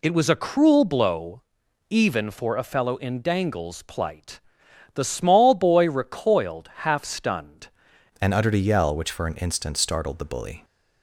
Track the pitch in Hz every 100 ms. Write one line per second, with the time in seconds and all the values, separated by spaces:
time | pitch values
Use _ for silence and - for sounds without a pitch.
0 | 160 170 156 156 - 269 311 294 214 139
1 | 101 82 85 110 _ _ _ _ _ 226
2 | 214 117 107 - 117 113 - 139 123 123
3 | 131 123 143 180 180 90 85 87 - -
4 | 85 78 - - _ _ _ - - -
5 | 131 - 180 196 247 208 180 170 170 135
6 | 123 - 220 202 95 160 - - 160 147
7 | - - 131 90 - - - _ _ _
8 | _ _ 98 98 113 104 95 104 78 76
9 | 82 - 82 78 87 - 78 73 - 80
10 | 76 71 73 62 50 - _ _ _ _